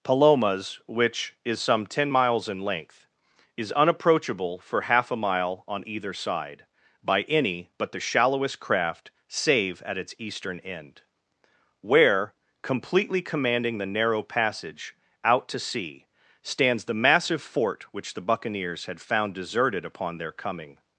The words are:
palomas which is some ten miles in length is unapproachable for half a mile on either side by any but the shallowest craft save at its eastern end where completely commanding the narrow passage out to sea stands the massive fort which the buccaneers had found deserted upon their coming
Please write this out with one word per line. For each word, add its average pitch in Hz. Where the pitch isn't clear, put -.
palomas 131
which 117
is 117
some 110
ten 143
miles 123
in 95
length 92
is 110
unapproachable 147
for -
half 120
a 123
mile 92
on 101
either 104
side 76
by 98
any 107
but -
the 92
shallowest 135
craft 87
save 101
at 98
its -
eastern 95
end 80
where 107
completely 185
commanding 120
the 98
narrow 110
passage 101
out 123
to 127
sea 78
stands 123
the 113
massive 147
fort -
which -
the 98
buccaneers 98
had 87
found 107
deserted 95
upon 85
their 80
coming 80